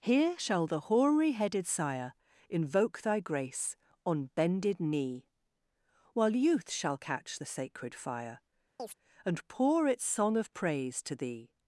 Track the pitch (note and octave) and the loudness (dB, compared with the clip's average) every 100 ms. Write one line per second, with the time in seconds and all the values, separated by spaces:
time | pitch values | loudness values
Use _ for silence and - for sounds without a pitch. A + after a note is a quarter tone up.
0 | - C4 E4 F4 - F#3 D#3+ D#3 - A3 | 4 4 4 0 -2 0 2 -2 2 4
1 | C#4 D4+ D#4 A3+ G#3 G3 F3+ - D3+ C3 | 6 4 2 2 0 0 -2 -2 -2 -2
2 | B2 - _ _ _ E3 D3+ F#3 E3+ - | -6 -12 _ _ _ -2 2 2 2 0
3 | A3 G#3+ F3+ D3 C3+ - - - _ _ | -2 -2 0 -2 -2 -4 -6 -8 _ _
4 | - D#3 C3+ - E3 F#3 G3+ F#3+ D#3+ D3+ | -2 -2 0 0 2 2 0 0 0 0
5 | C3+ B2+ _ _ _ _ _ _ _ _ | -2 -6 _ _ _ _ _ _ _ _
6 | _ A#3+ A3 A#3+ D4 D4 - - D#3+ C#3 | _ 0 2 4 4 2 0 -4 -2 -4
7 | - C3+ - - C3+ - C3 - B2 - | -4 -4 -4 -12 -8 -6 -8 -8 -12 -10
8 | - A#2+ A#2+ A#2 _ _ _ - A#3 - | -8 -6 -8 -12 _ _ _ -14 -14 -14
9 | _ _ - E3+ - - C4 E4 D4 - | _ _ -4 -4 -6 0 2 4 2 0
10 | - - G#3 A3 G#3+ - F3+ D3 C3 - | -2 0 2 0 -2 -4 -2 0 -4 -6
11 | - C3+ B2 A#2 A#2 _ | -8 -6 -6 -8 -14 _